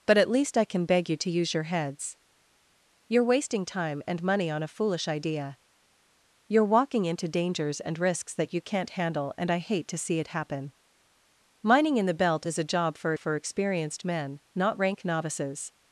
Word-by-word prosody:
"But 210 -1 +7
at 200 - +7
least 260 +2 +2
I 220 - +6
can 185 -4 -1
beg 180 0 +3
you 160 - +1
to 180 +5 -2
use 170 -1 +1
your 160 -2 0
heads. 155 -4 -4 0.9
You're 240 +1 +5
wasting 245 -5 +2
time 165 -6 -4
and 175 0 -3
money 190 -2 +2
on 155 0 -3
a - - -4
foolish 185 -1 -1
idea. 150 -3 -3 0.9
You're 220 0 +6
walking 230 0 +4
into 170 +1 -2
dangers 170 -3 -1
and 165 0 -6
risks 180 -2 0
that 165 -1 -3
you 175 - -1
can't 190 +1 -3
handle, 160 -6 -2
and 175 0 -1
I 170 - +2
hate 175 -1 -3
to 175 - -5
see 170 0 -1
it 155 - -4
happen. 145 -4 -6 0.9
"Mining 265 +5 +6
in 200 -4 +2
the 180 - +2
Belt 165 -1 +2
is 165 -2 -2
a 165 - +1
job 160 -1 0
for 160 -2 -1
for 155 -1 -2
experienced 160 0 -2
men, 145 -5 -4
not 195 +3 +1
rank 195 +1 0
novices." 155 -4 -3
175 Hz, 190 wpm, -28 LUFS, 155-195 Hz, 0.9 s, But